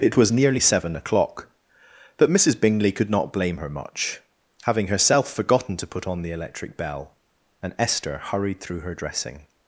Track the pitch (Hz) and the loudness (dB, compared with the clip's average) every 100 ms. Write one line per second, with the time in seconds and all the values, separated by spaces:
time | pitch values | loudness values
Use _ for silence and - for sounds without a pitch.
0 | 107 117 107 120 139 131 - 98 85 78 | 4 4 4 4 2 4 2 2 -2 -8
1 | - 107 - - - _ _ _ - - | 0 0 0 -4 -16 _ _ _ -20 -20
2 | - - 151 175 160 113 110 107 104 98 | -20 2 4 6 4 4 2 4 2 2
3 | 107 104 - 101 90 78 73 71 - - | 0 0 -2 -2 -2 -2 -8 -8 -10 -8
4 | - - _ _ _ _ - 110 95 101 | -8 -8 _ _ _ _ 0 0 0 2
5 | - 143 - - 104 127 - 90 87 92 | 4 4 2 -4 2 2 2 -6 -6 -6
6 | 92 87 85 82 82 - - - 78 71 | -4 -4 -4 -6 -8 -10 -12 -8 -6 -6
7 | 69 _ _ _ _ _ 92 - 117 - | -12 _ _ _ _ _ -10 -4 -2 -2
8 | 78 71 - 98 101 95 - 90 85 85 | -4 -8 -4 -2 -2 -4 -8 -8 -8 -8
9 | 76 - - 71 73 _ | -6 -6 -8 -12 -20 _